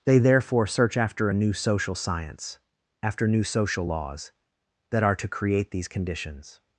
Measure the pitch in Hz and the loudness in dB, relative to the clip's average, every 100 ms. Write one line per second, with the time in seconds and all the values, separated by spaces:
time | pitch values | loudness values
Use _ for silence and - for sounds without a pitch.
0 | - 131 123 131 - 120 104 - 117 120 | 6 6 8 4 4 0 0 2 2 2
1 | 113 - 104 98 107 98 117 101 - 92 | -2 0 0 2 0 0 0 0 -2 -6
2 | - 82 78 - - - _ _ _ _ | -4 -6 -6 -12 -16 -18 _ _ _ _
3 | 107 - 107 110 101 113 104 - 85 80 | -6 -2 0 2 0 0 -2 -2 -4 -4
4 | 71 71 - _ _ _ _ _ _ 113 | -6 -10 -16 _ _ _ _ _ _ 0
5 | 104 98 98 - 101 98 101 92 87 101 | 2 0 -4 -4 0 0 0 -6 -6 -6
6 | 90 82 78 69 73 - _ | -4 -6 -10 -12 -18 -20 _